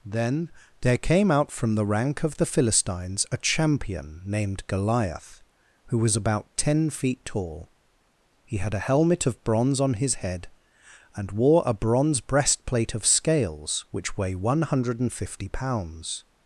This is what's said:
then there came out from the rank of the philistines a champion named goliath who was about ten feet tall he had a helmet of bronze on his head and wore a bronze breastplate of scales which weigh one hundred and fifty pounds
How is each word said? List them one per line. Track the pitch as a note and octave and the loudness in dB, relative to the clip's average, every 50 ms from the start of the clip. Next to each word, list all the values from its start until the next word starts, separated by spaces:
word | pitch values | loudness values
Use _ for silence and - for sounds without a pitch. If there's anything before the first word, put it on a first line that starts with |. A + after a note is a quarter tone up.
| _ | _
then | G#2 G2+ A2+ A#2 A#2+ C3+ D#3 E3+ - - - - _ _ - | -6 -4 -2 -2 0 -2 -2 -4 -6 -10 -20 -20 _ _ 0
there | - B2+ B2 | 2 2 2
came | A#2+ - - D#3+ F#3+ G#3 G3 | 4 4 4 4 6 6 6
out | D3 C#3+ D3 - | 4 4 2 0
from | - - - A2+ G#2+ | -2 -2 0 0 2
the | G#2+ G#2 | 2 2
rank | G2+ G#2 G#2 B2 C#3+ D3 - - | 2 2 0 0 0 -2 -2 -2
of | D#3 - | -4 0
the | - E3+ | 0 -2
philistines | - - E3 C3+ A2+ - - - - F#2 F2 F2+ F2+ F#2+ G2+ - - | 0 2 2 2 4 2 2 0 0 -4 -6 -6 -6 -4 -4 -2 -2
a | - | -2
champion | - - - - - D#3+ D#3 D3 B2 - - F#2 D#2 D2 D2+ D2+ E2+ F#2 | -2 -2 0 0 2 2 2 2 2 0 -4 -6 -6 -8 -10 -14 -12 -6
named | G2 G#2 G#2+ G#2 G2 G2 - - | -4 -2 0 0 -2 -4 -6 -4
goliath | - - F#2+ G2+ G#2+ A2+ B2 A2 F2+ D2 - - - - - - _ _ _ _ _ _ _ _ | -4 -2 0 2 2 2 2 0 -2 -4 -8 -12 -18 -20 -20 -20 _ _ _ _ _ _ _ _
who | - B2+ A2+ | -2 0 2
was | A2 A#2 G#2+ | 2 2 0
about | A2+ G2 A2+ G#2+ G#2 - _ _ | 0 0 0 0 0 -2 _ _
ten | - - D3 D3+ D#3 D#3+ D3+ | -2 0 2 2 2 2 0
feet | - - - C3 B2 _ _ | -2 -2 -2 -2 -2 _ _
tall | - - G#2+ F#2 E2 D#2 D#2 E2 _ _ _ _ _ _ _ _ _ _ _ _ _ _ _ _ | -6 -4 -4 -4 -4 -8 -12 -14 _ _ _ _ _ _ _ _ _ _ _ _ _ _ _ _
he | _ A2+ G2+ | _ -4 -2
had | G2 G#2+ G2+ | -2 -2 -2
a | G2+ | -4
helmet | - - C3+ D3 E3 E3+ F3 E3+ - | -2 0 2 4 4 4 2 2 0
of | D3 - _ _ | -2 -2 _ _
bronze | A#2+ A2 A2 A#2+ C3+ C#3 B2+ | 0 2 2 2 2 2 2
on | C#3 C3+ B2 | 0 0 0
his | G2 C3+ C3 - | 0 -2 -2 -2
head | - - F#2 F2+ F2+ - - - _ _ _ _ _ _ - - - - _ _ | -4 -4 -6 -6 -8 -10 -16 -20 _ _ _ _ _ _ -20 -20 -20 -20 _ _
and | - G2+ F#2 | -10 -8 -6
wore | G2 G#2+ A#2+ C#3 D#3+ E3+ - | -2 2 4 6 6 6 4
a | - | 2
bronze | A2+ G2+ - A2 A#2 B2+ C#3+ D#3 D3+ B2 | -2 0 2 2 2 4 2 2 0 -2
breastplate | - - B2+ C#3+ C3+ - - - _ - B2+ A#2 A2+ - - | -2 0 0 2 2 2 0 -2 _ -2 -2 -2 -2 -2 -4
of | G#2+ - | -2 0
scales | - - - - D#3+ D#3+ D#3 A#2 E2+ D#2 D2+ D2+ - - - - _ | 0 0 2 2 2 2 2 2 -2 -4 -8 -8 -8 -8 -8 -8 _
which | - G#2+ F#2 - - | -8 -6 -6 -4 -4
weigh | - G2 F#2+ F#2 | -2 -2 -2 -2
one | F2+ F#2 A2+ C3+ D#3+ | -2 -2 0 0 0
hundred | D#3 - - C3 A#2+ B2 B2 A#2 | 0 2 0 0 0 0 -2 0
and | B2+ A2+ | -2 -2
fifty | - - G2+ - - - G2 F#2 | -2 -4 -8 -8 -8 -10 -8 -6
pounds | - - B2+ C3+ B2+ A2 F2+ E2 D#2+ D#2+ D#2+ - - - - _ _ _ _ | -6 -6 -4 -2 -2 -4 -4 -6 -10 -12 -10 -10 -10 -10 -12 _ _ _ _